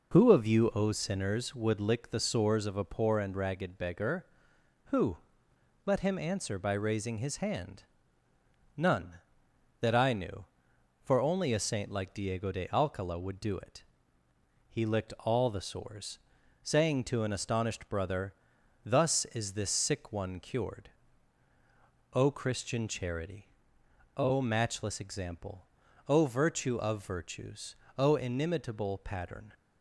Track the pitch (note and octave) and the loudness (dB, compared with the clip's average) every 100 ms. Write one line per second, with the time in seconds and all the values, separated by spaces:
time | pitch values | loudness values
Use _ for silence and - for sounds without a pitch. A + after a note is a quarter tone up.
0 | _ E3 B3 E3 A2 A2 A2+ G#2 G#2+ G#2 | _ 8 10 8 8 6 6 4 0 0
1 | - G2 G2 G#2+ B2 B2+ A2 G2+ G2+ A#2+ | -4 -2 -2 -2 -4 -2 0 2 2 0
2 | - A#2 - A#2+ G#2+ A2 G#2 G2 F#2+ - | -2 -4 0 2 4 2 0 -4 -4 0
3 | A2 G#2+ G2 F#2+ F#2+ F#2+ F#2 F#2 F2+ F2+ | 2 2 0 -2 -2 -2 -8 -6 -6 -2
4 | G#2+ F3 - _ _ _ _ _ - C4+ | -4 -4 -8 _ _ _ _ _ -2 2
5 | C#3+ D#2 _ _ _ _ _ _ - G3 | 2 -2 _ _ _ _ _ _ -2 0
6 | G3 F#3 D#3 F#3+ - G2 G2+ G2+ G#2+ A2 | 0 -2 -4 -4 -4 -2 0 0 2 0
7 | A2+ A2 C#3 - G3+ D3 F#2 G2+ - _ | -2 -4 -4 -4 -4 -4 -8 -14 -20 _
8 | _ _ _ _ _ _ _ - F3 A2+ | _ _ _ _ _ _ _ 0 2 2
9 | E2+ E2+ _ _ _ _ _ _ A#2 A#2+ | -2 -16 _ _ _ _ _ _ 2 4
10 | C3 A2 E2+ G2 F#2 _ _ _ _ _ | 4 0 -4 -10 -16 _ _ _ _ _
11 | - C3 C#3 F#3 E3 G#2+ - A2 G2+ G2+ | 2 4 4 2 0 0 0 -4 -4 -6
12 | F#2+ - F#2+ F#2 G2 F#2 F2 A#2+ D3 - | -6 -4 -4 -2 -2 -4 -2 0 0 -2
13 | F2+ E2+ F#2 F#2+ G#2+ F#2 - - - _ | -6 -4 -6 -4 -4 -4 -8 -20 -20 _
14 | _ _ _ _ _ _ _ A2+ A2 A2 | _ _ _ _ _ _ _ -2 0 0
15 | - - - A#2+ B2+ G2+ - - - G#2+ | -2 -6 0 2 2 -2 -6 -10 -10 -12
16 | - - _ _ _ _ - D3+ D#3+ C#3 | -14 -14 _ _ _ _ 0 2 4 0
17 | A#2 A#2+ G#2+ G2 - A2+ A2+ - - G2+ | 0 0 0 -2 0 0 0 -4 -4 -2
18 | F#2 F#2 G2 _ _ _ _ _ G#2+ B2+ | 0 -2 -4 _ _ _ _ _ 2 4
19 | E3 - - A#2 G2+ G2 G2 - - D3+ | 4 0 -2 -6 -6 -4 -2 -2 0 -2
20 | - G#2 F#2 F2+ - C3 F#2 - - _ | -4 -6 -4 -8 -6 -6 -4 -8 -18 _
21 | _ _ _ _ _ _ _ _ _ _ | _ _ _ _ _ _ _ _ _ _
22 | _ B2+ C#3 C#3 C3 B2 - A#2+ A2 - | _ 2 2 2 -4 -4 -4 -4 -4 -4
23 | F2+ E2+ E2+ G2+ - _ _ _ _ _ | -4 -6 -8 -14 -20 _ _ _ _ _
24 | _ - B2+ C3+ B2+ A2 A#2 - G#2+ - | _ -4 0 0 2 2 0 -2 -6 -8
25 | G2 G2+ F2 F2 G2 F#2+ _ _ _ - | -10 -8 -8 -8 -12 -14 _ _ _ -16
26 | - D3 D3+ A#2 D#3+ - C3 A#2+ G#2+ G#2+ | 2 4 4 2 0 0 -2 -2 -2 -4
27 | - F2+ - - G#2 G#2 - - - - | -4 -8 -6 -12 -12 -12 -14 -16 -16 0
28 | C#3+ D3 B2 B2 D#3+ E3 - A2 G2+ G2 | 2 2 0 -2 -2 -2 -6 -6 -6 -6
29 | - F#2+ F2 - G#2+ - _ _ | -6 -8 -8 -12 -16 -20 _ _